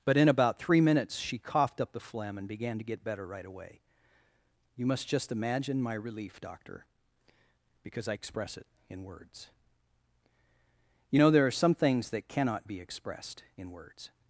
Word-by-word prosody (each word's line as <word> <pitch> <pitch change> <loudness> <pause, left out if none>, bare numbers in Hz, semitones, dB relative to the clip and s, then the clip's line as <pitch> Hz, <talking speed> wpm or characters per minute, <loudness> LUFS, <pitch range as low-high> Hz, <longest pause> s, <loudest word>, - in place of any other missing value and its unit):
But 135 0 +3
in 150 +1 +8
about 130 -5 +4
three 170 -2 +5
minutes 155 -2 +3
she - - -4
coughed - - 0
up - - -4
the - - -8
phlegm 105 -3 -9
and 100 0 -10
began 110 +2 -6
to 110 - -8
get 110 -1 -8
better 105 -3 -7
right 95 0 -12
away. 95 0 -17 0.9
You 125 - -6
must 130 0 -1
just 145 -3 -2
imagine 130 +4 -2
my 115 -2 -3
relief, 110 -3 -10
doctor, - - -15 1.0
because - - -9
I - - -3
express - - -8
it - - -17 0.2
in 95 +1 -13
words. 95 -2 -17 1.6
You 135 - +4
know 150 +2 +9
there 150 -3 +7
are - - +1
some 170 +6 +4
things 130 -9 +2
that 110 -3 -6
cannot 125 -7 -2
be 100 -4 -9
expressed 90 - -11
in 90 -2 -13
words." 90 - -17
115 Hz, 175 wpm, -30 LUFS, 100-135 Hz, 1.6 s, know